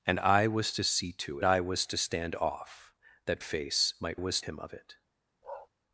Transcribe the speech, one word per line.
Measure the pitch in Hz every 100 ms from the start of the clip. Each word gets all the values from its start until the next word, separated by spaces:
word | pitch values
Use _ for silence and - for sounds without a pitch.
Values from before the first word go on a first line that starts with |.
And | - 90
I | 95 101 110
was | 110 104
to | -
see | 95 - 87
to | - - 71
I | 92 92
was | 90 92 -
to | 95
stand | - 87 85 -
off, | 78 71 - - - _ - - -
that | 85
face | - 80 71 - - -
might | 82
was | 82 92 -
him | - 78
of | -
it. | - - - _ _ _ _ 523 554 - _ _